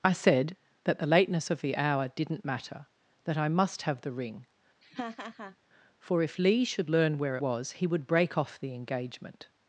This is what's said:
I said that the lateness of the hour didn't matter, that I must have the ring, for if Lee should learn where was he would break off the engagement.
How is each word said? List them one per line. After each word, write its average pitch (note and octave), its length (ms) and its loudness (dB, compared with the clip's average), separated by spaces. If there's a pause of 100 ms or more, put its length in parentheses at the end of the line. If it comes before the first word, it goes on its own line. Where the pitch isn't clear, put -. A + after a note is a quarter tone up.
I F#3+ 100 4
said D#3 420 4 (300)
that E3 120 2
the E3 80 -2
lateness E3+ 460 4
of D#3 100 -2
the C3+ 140 -2
hour C#3+ 400 0
didn't D#3 300 -4
matter, C#3 420 -6 (380)
that D#3 120 0
I D3+ 120 0
must F#3 340 0
have C#3 180 -2
the C#3+ 100 -6
ring, B2 360 -8 (1500)
for F3 240 0
if D#3 160 -2
Lee G#3 280 4
should F3 240 -4
learn D#3 280 4
where C#3 200 -2
was B2+ 340 -4
he - 140 -2
would D#3+ 220 -2
break E3 280 2
off - 220 -2
the C3 160 -8
engagement. B2 760 -8 (180)